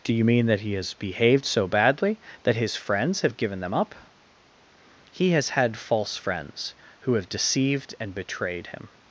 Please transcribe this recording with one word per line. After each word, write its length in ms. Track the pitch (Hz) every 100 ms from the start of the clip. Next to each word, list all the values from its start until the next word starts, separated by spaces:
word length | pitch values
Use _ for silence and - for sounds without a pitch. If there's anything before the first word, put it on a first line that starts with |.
"Do 100 | -
you 120 | 113
mean 220 | 113 120 117
that 140 | 104
he 120 | 104
has 200 | 98 90
behaved 520 | - 101 90 117 135
so 220 | - 117 95
badly 520 | 104 117 143 196 214 - -
that 120 | -
his 200 | 113 110
friends 460 | - - 101 135 196
have 160 | 147 110
given 220 | 107 95
them 140 | 90
up?" 220 | 123 214 - - _ _ _ _ _ _ _ - - -
"He 200 | - 185
has 200 | 165 -
had 260 | - 123 110
false 400 | - 113 101
friends, 600 | - - 87 73 - - - - -
who 140 | -
have 140 | 117 90
deceived 680 | 101 - 135 135 139 - -
and 140 | 107
betrayed 560 | 92 92 - 92 87 -
him." 200 | - - _ _